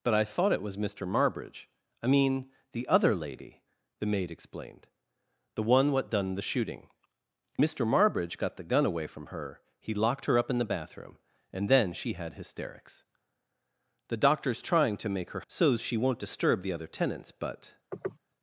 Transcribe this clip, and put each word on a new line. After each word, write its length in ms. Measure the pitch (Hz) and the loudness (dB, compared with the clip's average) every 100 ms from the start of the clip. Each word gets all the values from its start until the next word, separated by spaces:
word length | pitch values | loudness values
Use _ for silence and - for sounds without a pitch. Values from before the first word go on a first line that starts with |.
"But 100 | 120 | 4
I 100 | 107 | 2
thought 300 | 110 - 196 | 2 0 2
it 100 | 117 | 0
was 140 | 101 98 | -2 -4
Mister 260 | 104 - | -4 -4
Marbridge" 600 | 90 113 139 78 55 - - _ _ _ | -2 2 2 -2 -12 -16 -20 _ _ _
"I 40 | 123 | 2
mean 420 | 139 135 135 131 _ _ | 4 4 0 -6 _ _
the 160 | 117 123 | -8 0
other 280 | 180 190 | 2 4
lady," 460 | 95 76 62 60 - _ _ _ _ | 0 -4 -8 -14 -18 _ _ _ _
the 80 | 107 | -2
maid 240 | 101 87 | 0 -2
explained 560 | 80 - 85 62 - - _ _ _ _ _ _ | -8 -12 -12 -12 -16 -20 _ _ _ _ _ _
"the 100 | - | -2
one 280 | 110 127 143 | 4 6 6
what 180 | 135 104 | 2 2
done 240 | 104 95 | 0 2
the 80 | 95 | -2
shooting. 480 | - 127 92 57 - _ _ _ _ _ _ - | -2 -2 -2 -6 -14 _ _ _ _ _ _ 0
Mister 240 | 151 - | 0 2
Marbridge 520 | 113 139 208 113 87 - | 2 4 4 2 -4 -4
got 200 | 95 - | -4 -4
the 80 | |
gun 200 | 85 131 | -2 2
away 220 | 131 85 76 | 2 0 -4
from 200 | - 73 | -8 -10
her, 340 | 87 71 71 _ _ | -8 -8 -12 _ _
he 160 | - | -6
locked 300 | 101 110 139 | 0 0 0
her 120 | - 120 | 0 0
up 140 | 120 | 2
in 80 | 123 | -2
the 60 | |
bathroom, 520 | 107 92 78 - - - _ _ _ | 0 -4 -6 -12 -16 -18 _ _ _
and 180 | 101 101 | -4 4
then 220 | 131 95 | 4 4
she 220 | 87 120 | -2 -6
had 180 | 87 82 | -4 -8
hysterics. 720 | 90 90 - 52 - - - _ _ _ _ _ _ _ _ _ _ _ | -8 -12 -8 -10 -10 -20 -20 _ _ _ _ _ _ _ _ _ _ _
The 80 | 110 | 2
doctor's 440 | 139 151 135 113 | 4 4 0 -4
trying 360 | - 165 135 104 | 0 2 2 0
to 120 | 107 | -2
make 220 | 98 90 | -4 -4
her 160 | 95 - | -8 -10
so's 340 | - 160 120 | 2 2 2
she 160 | - 110 | 0 0
won't 220 | 131 123 | 0 -2
disturb 460 | 101 - 160 110 | -6 0 2 2
the 80 | 92 | 0
other 160 | 85 82 | -4 -6
tenants, 420 | - 165 76 - | -4 -2 -2 -10
but... 440 | _ 71 - - _ _ - - - _ _ | _ -8 -8 -18 _ _ -10 -10 -12 _ _